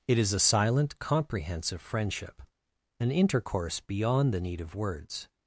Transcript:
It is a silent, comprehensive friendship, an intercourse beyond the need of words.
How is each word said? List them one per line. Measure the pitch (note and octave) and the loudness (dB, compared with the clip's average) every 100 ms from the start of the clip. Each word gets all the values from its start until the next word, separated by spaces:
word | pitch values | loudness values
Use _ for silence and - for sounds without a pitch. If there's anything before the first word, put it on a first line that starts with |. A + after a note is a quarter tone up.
| - | 2
It | A#2 | 2
is | G2+ | 4
a | G2 | 4
silent, | - G#2+ G#2+ C3 D3 - | 4 4 4 2 0 -4
comprehensive | - D3+ D3+ G#2 D#2 E2 - F2+ | -2 -2 0 -6 -4 -6 -6 -8
friendship, | - A2+ G#2 - F#2+ - - _ _ _ _ _ | -4 -2 -2 -4 -10 -16 -20 _ _ _ _ _
an | A#2+ | 0
intercourse | D3+ F#3+ B2 - F#2+ E2 - | 4 4 2 0 -4 -4 -8
beyond | - G2+ A2+ C3 C#3 | -6 -2 2 2 2
the | F#2 | 2
need | F2+ E2+ | -2 -6
of | D#2+ G2 | -8 -4
words. | G#2+ D#2 D#2+ - - _ | -4 -4 -10 -14 -14 _